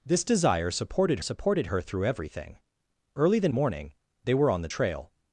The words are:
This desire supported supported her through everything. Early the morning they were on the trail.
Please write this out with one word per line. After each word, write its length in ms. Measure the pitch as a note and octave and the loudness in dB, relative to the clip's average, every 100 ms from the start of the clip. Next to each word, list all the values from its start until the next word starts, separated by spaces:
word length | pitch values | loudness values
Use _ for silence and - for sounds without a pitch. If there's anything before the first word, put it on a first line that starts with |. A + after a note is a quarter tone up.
This 180 | B2+ E3+ | 0 -2
desire 480 | - A3+ E3 E2+ F2 | 2 4 4 2 0
supported 480 | - A2 - F#3+ C3+ | -4 -4 0 0 0
supported 460 | - A#2 G3 F#3+ | -4 -4 0 0
her 160 | G#2 F#2+ | 0 -4
through 240 | - F#2+ | -2 -2
everything. 520 | G2+ C3+ D#2 - - - _ _ _ _ _ | -2 -2 -8 -10 -12 -18 _ _ _ _ _
Early 240 | - D#3+ A3 | 0 2 4
the 100 | F#3 | 2
morning 420 | A#2+ C#3+ D2 D2 _ _ _ | 2 0 -2 -10 _ _ _
they 100 | A#2+ | 0
were 160 | C3 C#3+ | 4 4
on 120 | F2+ | 2
the 80 | E2 | -2
trail. 440 | - A2+ D2 B1+ _ _ | -2 -2 -2 -10 _ _